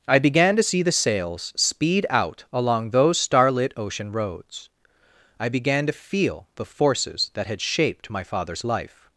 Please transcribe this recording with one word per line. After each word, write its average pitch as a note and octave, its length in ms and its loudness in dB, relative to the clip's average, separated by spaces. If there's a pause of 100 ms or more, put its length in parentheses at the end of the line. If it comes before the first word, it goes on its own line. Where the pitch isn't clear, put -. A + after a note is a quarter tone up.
I C3 120 4
began D#3+ 360 4
to A3 80 2
see F3+ 200 0
the E3 100 2
sails F2+ 640 -2
speed F3+ 540 0
out G#2+ 420 -2
along A#2 400 -2
those D3 260 4
starlit C3 580 2
ocean G#2 360 -8
roads. G#2 580 -8 (680)
I A2+ 100 -4
began C3+ 380 0
to D3 60 0
feel A2 640 -4
the A2 100 -8
forces - 680 0
that F#2+ 140 -6
had G2+ 140 -6
shaped - 500 -2
my F#2+ 140 -6
father's F2 400 -6
life. A2+ 400 -6 (120)